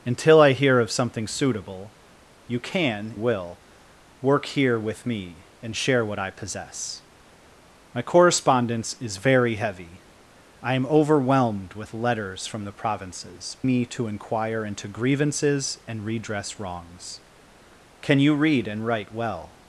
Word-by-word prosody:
Until 155 +6 +7
I 145 -3 +9
hear 130 -1 +4
of 115 -2 +1
something 115 -4 -2
suitable 105 -7 -4 0.5
you 120 0 -4
can, 115 - -2
will, 100 -7 -3 0.6
work 140 +2 +2
here 130 -5 +1
with 110 +2 -7
me, 95 -7 -7 0.2
and 115 -3 -9
share 125 +3 +2
what 105 -1 -6
I 95 0 -4
possess. - - -9 0.9
My 120 - -3
correspondence 125 -8 +4
is 110 -6 -7
very 120 +1 +3
heavy. 90 -3 -7 0.6
I 125 +2 -1
am 130 0 0
overwhelmed 135 - +3
with 105 +2 -13
letters 110 -5 -3
from 110 -3 -8
the 100 - -10
provinces 95 -4 -8
me 125 -2 +2
to 120 -1 -6
inquire 110 +1 -4
into 100 0 -9
grievances 140 +4 0
and 110 -2 -9
redress 110 -2 -6
wrongs. 90 0 -12 0.8
Can 145 -2 +4
you 150 +2 +6
read 145 -6 +2
and 110 +1 -6
write 110 -2 -3
well?" 110 -6 -7
115 Hz, 135 wpm, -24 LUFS, 105-130 Hz, 0.9 s, I